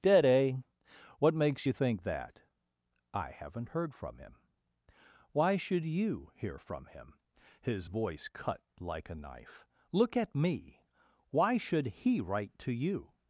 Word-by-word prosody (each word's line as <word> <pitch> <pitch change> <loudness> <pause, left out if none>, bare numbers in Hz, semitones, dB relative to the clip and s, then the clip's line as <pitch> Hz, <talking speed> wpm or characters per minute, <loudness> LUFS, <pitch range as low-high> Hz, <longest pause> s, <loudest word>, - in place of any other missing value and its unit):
"Dead, 190 -6 +9
eh? 130 +1 +7 0.7
What 155 +2 +6
makes 150 -3 +2
you 135 - +3
think 120 -10 0
that?" - - -5 0.7
"I - - -3
haven't 120 +6 -10
heard 165 -3 -1
from - - -11
him." - - -19 1.0
"Why 170 +7 +5
should 180 -1 0
you 180 +6 -1
hear - - -7
from - - -10
him?" - - -19 0.4
His 95 -8 -4
voice 105 -6 -3
cut - - -5 0.2
like 85 -1 -7
a 85 - -8
knife. 70 -5 -15 0.3
"Look 235 +5 +4
at 220 -10 0
me. 170 +5 -1 0.5
Why 245 - +4
should 165 - +1 0.2
he 250 -1 +4
write 100 0 -4
to 125 - -3
you?" 170 +10 -3
140 Hz, 150 wpm, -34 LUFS, 110-180 Hz, 1.0 s, Dead